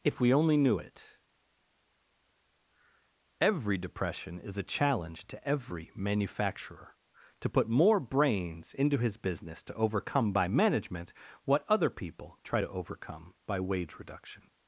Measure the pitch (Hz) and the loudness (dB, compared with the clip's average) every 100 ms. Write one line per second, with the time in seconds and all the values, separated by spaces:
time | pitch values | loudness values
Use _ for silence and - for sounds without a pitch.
0 | 151 - 123 139 160 151 139 92 78 - | -2 4 4 6 6 4 4 2 -2 -16
1 | - _ _ _ _ _ _ _ _ _ | -20 _ _ _ _ _ _ _ _ _
2 | _ _ _ _ _ _ _ _ _ _ | _ _ _ _ _ _ _ _ _ _
3 | _ _ _ _ 175 185 107 95 87 - | _ _ _ _ 2 2 0 -2 -2 -4
4 | 90 - - 85 - 98 - - 143 117 | -4 -4 -8 -10 -6 -6 -6 0 0 0
5 | 82 82 - - - 143 120 82 82 - | -4 -10 -14 -10 -4 -4 -4 -10 -10 -6
6 | 101 104 101 - 101 - - 85 - _ | 0 0 -2 -2 -4 -4 -14 -16 -20 _
7 | _ _ - _ - 135 110 120 185 208 | _ _ -20 _ 0 0 2 4 6 4
8 | 127 135 147 101 87 82 - - 143 139 | 2 2 2 2 -2 -8 -10 0 2 2
9 | 117 - 95 85 85 80 - - 110 104 | 0 0 -4 -4 -8 -12 -12 -2 0 0
10 | - 139 110 95 90 120 214 131 - 87 | 0 0 2 2 2 4 2 2 -2 -8
11 | 85 - - - - 147 - 208 151 - | -10 -16 -20 -12 0 0 2 2 2 -2
12 | 85 - 80 - - 113 98 95 85 - | -10 -10 -16 -16 -4 -2 -2 -4 -6 -10
13 | - 80 82 _ - 95 92 92 85 - | -10 -14 -14 _ -4 -2 0 -2 -2 -10
14 | - - - - _ _ | -14 -16 -16 -20 _ _